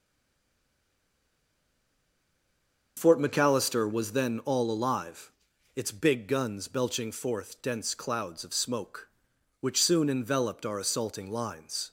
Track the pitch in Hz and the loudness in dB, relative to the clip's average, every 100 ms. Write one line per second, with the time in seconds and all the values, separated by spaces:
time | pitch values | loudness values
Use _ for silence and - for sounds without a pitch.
0 | _ _ _ _ _ _ _ _ _ _ | _ _ _ _ _ _ _ _ _ _
1 | _ _ _ _ _ _ _ _ _ _ | _ _ _ _ _ _ _ _ _ _
2 | _ _ _ _ _ _ _ _ _ - | _ _ _ _ _ _ _ _ _ 4
3 | 165 165 143 147 143 135 - 120 107 113 | 6 6 4 4 6 6 2 0 0 0
4 | 107 120 127 113 - 131 117 110 127 117 | 0 0 0 -2 -2 0 0 0 0 0
5 | 85 - - _ _ _ _ - 120 104 | -4 -14 -20 _ _ _ _ -8 -6 2
6 | 160 123 98 135 123 101 - 127 123 - | 2 2 0 0 0 -4 -6 -2 -2 -2
7 | 113 - 127 110 - - 131 117 - - | -6 -6 -4 -4 -6 -8 -4 -4 -4 -6
8 | - 117 95 85 - - - 120 92 - | -4 -4 -4 -10 -6 -4 -2 -4 -6 -14
9 | - _ _ _ _ _ 131 - - 175 | -18 _ _ _ _ _ -2 2 4 4
10 | 147 131 113 139 117 95 113 101 95 127 | 4 0 0 0 0 -2 -4 -2 -2 -2
11 | 110 - 95 113 113 80 80 - - | -2 -6 -6 -4 -4 -6 -10 -8 -6